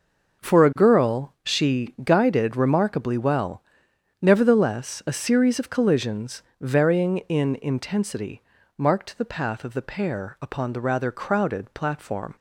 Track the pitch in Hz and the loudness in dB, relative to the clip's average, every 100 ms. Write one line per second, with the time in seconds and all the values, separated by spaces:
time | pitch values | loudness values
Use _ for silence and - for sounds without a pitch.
0 | _ _ _ _ - 175 151 139 226 214 | _ _ _ _ 2 6 6 6 6 6
1 | 117 120 143 _ - - 147 127 117 - | 4 -2 -6 _ -6 -2 0 -2 -4 -8
2 | 127 170 247 139 113 120 131 156 202 143 | 0 2 4 0 0 0 2 2 0 -4
3 | 123 120 131 143 92 85 _ _ _ _ | -4 -2 -2 -2 -4 -8 _ _ _ _
4 | _ _ 185 196 240 226 147 107 - - | _ _ 2 4 6 4 2 -2 -10 -10
5 | - - - 247 254 240 - - 226 143 | -8 -6 0 2 2 0 -4 0 2 2
6 | 113 104 120 - _ _ 131 143 156 175 | 0 -6 -8 -14 _ _ 0 2 4 2
7 | 180 185 - 156 139 131 147 131 - 208 | 0 -2 -2 -2 0 -2 -4 -4 -2 -4
8 | 202 110 101 - _ _ _ - 143 196 | -4 -6 -10 -12 _ _ _ -2 0 0
9 | - - 233 - 123 110 127 120 - - | -4 -10 -8 -6 -6 -6 -8 -10 -10 -6
10 | 196 107 98 - 117 - 123 123 127 127 | -6 -4 -8 -14 -12 -6 -6 -4 -2 -2
11 | 127 - - 202 185 98 101 - 151 147 | -4 -6 -4 -2 0 -4 -10 -6 -6 -6
12 | - 101 - - | -8 -8 -8 -14